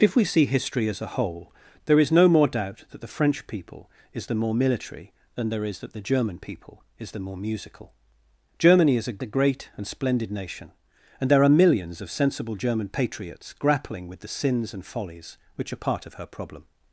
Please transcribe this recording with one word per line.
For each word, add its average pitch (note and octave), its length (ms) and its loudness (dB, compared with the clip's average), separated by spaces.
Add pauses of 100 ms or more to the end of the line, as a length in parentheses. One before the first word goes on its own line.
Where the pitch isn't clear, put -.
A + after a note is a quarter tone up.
If G3+ 140 4
we A3+ 100 4
see D3+ 220 2
history A2+ 420 -2
as G2+ 100 -6
a - 140 -8
whole E2+ 400 -4 (320)
there D3+ 140 6
is D3+ 120 4
no E3+ 160 8
more D#3 200 6
doubt G#2+ 420 -6
that - 120 -16
the - 140 -14
French C#3+ 300 0
people - 420 -12 (260)
is A2 120 -8
the - 80 -4
more A2 220 0
military A#2+ 580 -2 (220)
than A2+ 140 -4
there G#2+ 140 -4
is G#2 160 -6
that - 140 -14
the A2 80 -10
German A2 380 -2
people - 420 -14 (160)
is G#2+ 140 -12
the G#2+ 80 -10
more F#2+ 180 -8
musical. G#2 560 -8 (640)
Germany E3 400 6
is A2 100 -4
a G#2+ 160 -8
a A#2 160 -8
great C3+ 400 0
and G#2 120 -8
splendid B2 420 -2
nation; G2 400 -8 (500)
and C3 120 2
there C#3 100 8
are C#3+ 80 6
millions C3 500 4
of G2 120 -10
sensible B2 420 -2
German A2 360 -2
patriots G#2+ 640 -6
grappling C#3 540 -2
with F2+ 120 -12
the - 80 -14
sins A#2+ 440 -2
and F#2+ 140 -10
follies E2+ 520 -10 (180)
which B2+ 180 -6
are - 140 -6
part A2+ 180 -2
of - 80 -16
her F2 140 -10
problem. D#2+ 380 -12 (260)